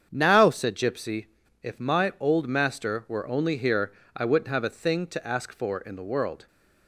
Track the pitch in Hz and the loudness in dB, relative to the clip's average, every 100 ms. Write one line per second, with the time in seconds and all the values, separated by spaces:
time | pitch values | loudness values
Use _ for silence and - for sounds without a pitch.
0 | _ 131 156 208 208 - 120 101 123 - | _ 0 6 8 8 4 -4 0 -2 -2
1 | - 110 107 _ _ _ 120 - 123 165 | -8 -8 -10 _ _ _ -12 -8 -2 0
2 | 190 - 139 165 131 135 139 - 110 110 | 0 -2 2 2 2 0 -2 -2 -4 -4
3 | 117 110 - 131 160 143 123 107 101 - | -4 -6 -2 -2 -2 0 0 2 0 -8
4 | _ - 120 156 - 139 113 - 170 165 | _ -6 0 0 0 -4 -4 -2 -2 -2
5 | 175 - 117 123 - - 107 95 104 95 | -4 -8 -4 -6 -6 -6 -4 -4 -8 -12
6 | 92 135 107 76 - _ _ _ | -6 -2 -4 -6 -18 _ _ _